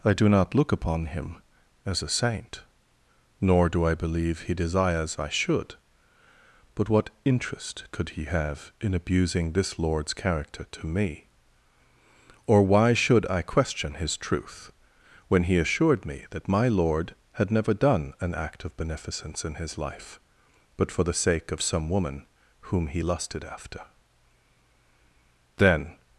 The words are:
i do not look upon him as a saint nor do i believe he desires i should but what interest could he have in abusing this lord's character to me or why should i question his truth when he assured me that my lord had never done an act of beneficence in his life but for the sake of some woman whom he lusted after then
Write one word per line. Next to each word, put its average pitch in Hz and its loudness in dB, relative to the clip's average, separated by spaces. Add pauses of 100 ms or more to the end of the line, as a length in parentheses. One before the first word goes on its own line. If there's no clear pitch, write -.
i 104 4
do 107 4
not 101 4
look 139 2
upon 80 -2
him 78 -8 (440)
as 95 -4
a 78 -8
saint - -4 (760)
nor 90 6
do 85 2
i 82 2
believe 82 -2
he 90 -2
desires 85 0
i 76 -6
should - -2 (1000)
but 104 -2
what 107 2 (120)
interest - -2
could - -4
he - -8
have 76 -4 (100)
in 98 -2
abusing 87 0
this 95 -2
lord's 80 -2
character 80 -4
to - -12
me 85 -4 (1200)
or 104 8
why 104 6
should 113 4
i 92 0
question - -2
his 78 -4
truth - -6 (540)
when 90 4
he 90 2
assured 131 2
me 69 -12
that - -10
my 101 2
lord 85 0 (180)
had 98 -2
never 110 2
done 92 2
an 87 -4
act 80 -8
of 85 -10
beneficence - -8
in 82 -8
his 80 -10
life - -10 (580)
but - 0
for - -2
the 85 0
sake 85 0
of 85 -6
some 80 -2
woman 76 -2 (360)
whom 87 -2
he 82 -2
lusted 87 -4
after - -16 (1800)
then 82 4 (180)